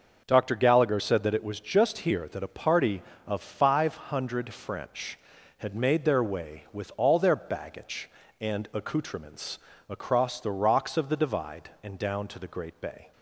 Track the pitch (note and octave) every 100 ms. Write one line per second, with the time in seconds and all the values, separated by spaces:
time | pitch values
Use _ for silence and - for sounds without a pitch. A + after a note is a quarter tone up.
0 | _ _ - B2+ - A2+ B2 B2 A#2 G#2
1 | - A2+ G#2 G#2 G#2+ G#2 - G3 A#3 -
2 | E3+ F#2 D2+ G2 F#2+ - D#3 E3+ B2+ F#2+
3 | - - - G2+ - - C#3 C#3+ D#3+ -
4 | - C#3 B2+ B2 A#2 - - F#2 C2 -
5 | - - _ - - _ G#2+ G#2 B2+ D#3
6 | D3+ C3+ A2 F#2+ D#2 D#2 - G#2 - -
7 | B2+ E3 F#3 C3+ - E2 D#2+ - - -
8 | - - - _ A2 G#2 G#2 G#2+ - D#3
9 | - E2+ D2+ D2+ - - - - - G2
10 | - B2 B2+ - A2 G2 G#2+ B2+ - -
11 | C#3 D3 D3 G2+ D2+ D#2+ - - G#2 F#2+
12 | G2+ G2+ G#2 F#2 F2 F#2 E2 _ D#2+ D2
13 | - _